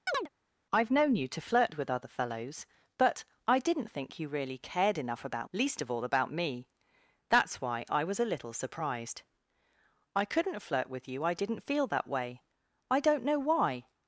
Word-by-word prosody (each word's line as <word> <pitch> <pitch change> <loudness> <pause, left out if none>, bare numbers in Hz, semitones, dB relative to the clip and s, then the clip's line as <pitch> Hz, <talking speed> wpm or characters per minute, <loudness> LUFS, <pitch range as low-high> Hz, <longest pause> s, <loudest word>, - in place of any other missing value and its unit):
"I've 230 +2 +4
known 285 -1 +6
you 130 - 0
to 165 - -6
flirt 235 -9 +3
with 140 - -3
other 125 +1 -2
fellows, 120 +3 -5 0.3
but 255 -1 +4 0.2
I 250 +2 +7
didn't 290 -2 0
think 140 -6 -8
you 155 -2 -5
really 135 -3 -4
cared 185 - +1
enough 120 -4 -5
about 115 -1 -5
least 245 - 0
of 125 -4 -5
all 120 0 -2
about 130 +2 +2
me. 140 -7 -3 0.6
That's - - +5
why 120 -2 -3
I 150 - +2
was 200 +7 -3
a 235 - +4
little 120 - -4
surprised" 125 -3 -4 0.9
"I 200 - +4
couldn't 330 - 0
flirt 135 -10 -1
with 130 0 -9
you 135 +4 -4
I 170 +1 +3
didn't 205 +5 -3
feel 285 0 +1
that - - -1
way. 125 -2 -4 0.5
I 260 +2 +5
don't 300 -4 +3
know 295 +1 +3
why. 280 - +2
155 Hz, 185 wpm, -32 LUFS, -, 0.9 s, I